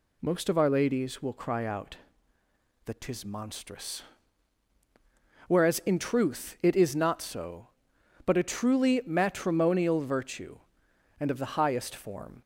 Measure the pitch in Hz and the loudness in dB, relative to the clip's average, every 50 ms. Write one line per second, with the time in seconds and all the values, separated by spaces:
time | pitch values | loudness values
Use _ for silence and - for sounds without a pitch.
0 | _ _ _ _ - 151 175 - - - 175 165 151 143 139 139 143 139 131 131 | _ _ _ _ -4 -4 -4 -2 -2 -2 2 2 4 4 4 2 2 2 0 -2
1 | 131 131 - - - 131 117 - - - 120 117 113 110 104 98 - - - - | -4 -4 -8 -8 -8 -8 -8 -8 -6 -4 -4 -2 -2 -4 -6 -6 -8 -12 -18 -20
2 | - _ _ _ _ _ _ _ _ _ _ _ _ _ _ _ _ - 113 _ | -20 _ _ _ _ _ _ _ _ _ _ _ _ _ _ _ _ -10 -10 _
3 | - - 123 - - 101 101 107 107 110 - - - - 92 - - - - - | -10 -10 -10 -10 -10 -10 -10 -8 -10 -10 -12 -14 -14 -14 -16 -14 -12 -12 -12 -12
4 | - - _ _ _ _ _ _ _ _ _ _ _ _ _ _ _ _ _ _ | -14 -18 _ _ _ _ _ _ _ _ _ _ _ _ _ _ _ _ _ _
5 | _ _ _ _ _ _ _ - - - 180 180 165 165 165 - - - 185 165 | _ _ _ _ _ _ _ -20 -2 2 4 6 6 4 4 2 0 0 0 0
6 | - - - 247 220 143 - - - - - _ - 175 175 190 180 143 135 156 | 0 0 2 2 2 2 0 -4 -14 -14 -6 _ 2 4 6 6 4 4 4 0
7 | 160 165 160 - - - - 104 85 87 87 87 117 _ _ _ _ _ _ _ | 0 0 0 -2 -8 -10 -8 -8 -8 -8 -10 -14 -16 _ _ _ _ _ _ _
8 | _ _ _ _ - - 180 180 175 - - - - 247 262 262 262 262 254 254 | _ _ _ _ 0 2 2 2 2 0 -4 0 2 2 4 4 4 4 2 2
9 | 247 - 160 170 190 202 - - - 185 165 165 165 170 180 185 175 170 165 160 | 0 0 0 0 0 0 -2 -4 -2 0 2 4 4 4 4 4 2 2 2 0
10 | 143 131 139 131 131 - - - 98 - - - _ _ _ _ _ _ _ _ | 0 0 -2 -2 -2 -6 -12 -12 -12 -14 -16 -20 _ _ _ _ _ _ _ _
11 | _ _ _ _ 147 143 131 123 - - - 165 151 147 131 120 - - - - | _ _ _ _ -4 -4 -2 -4 -4 -4 0 2 2 2 2 0 -4 -6 -14 -12
12 | - 110 98 - - - 95 117 _ | -12 -12 -12 -12 -12 -14 -16 -20 _